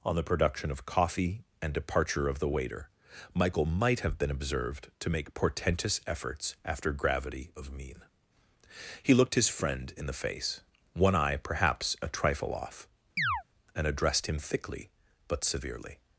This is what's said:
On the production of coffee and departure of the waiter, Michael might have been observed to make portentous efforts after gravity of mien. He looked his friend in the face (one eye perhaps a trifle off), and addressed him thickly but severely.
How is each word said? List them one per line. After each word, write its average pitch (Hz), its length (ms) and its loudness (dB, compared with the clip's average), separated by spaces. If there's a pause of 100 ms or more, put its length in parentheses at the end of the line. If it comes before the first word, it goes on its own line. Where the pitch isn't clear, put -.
On 90 120 0
the 85 80 2
production 78 480 2
of - 160 -8
coffee 90 560 0 (180)
and 80 140 -2
departure 78 520 2
of 69 120 -2
the 73 100 2
waiter, 69 400 -4 (460)
Michael 87 320 4
might 113 320 2
have - 180 0
been 71 140 0
observed 67 580 -4 (100)
to - 120 -2
make 80 240 -2
portentous - 760 0
efforts - 560 -6
after 78 280 -2
gravity 67 640 -2
of 69 180 -12
mien. 67 300 -12 (1000)
He 135 120 8
looked 123 200 8
his 120 140 6
friend 65 500 -2
in 76 80 -6
the 67 140 -4
face - 420 -6 (320)
(one 95 220 6
eye 71 200 2
perhaps - 640 0
a - 80 -4
trifle - 460 0
off), - 340 -10 (880)
and 78 100 -2
addressed 76 420 0
him 78 120 -2
thickly - 520 -6 (360)
but - 160 -2
severely. 64 560 -6 (180)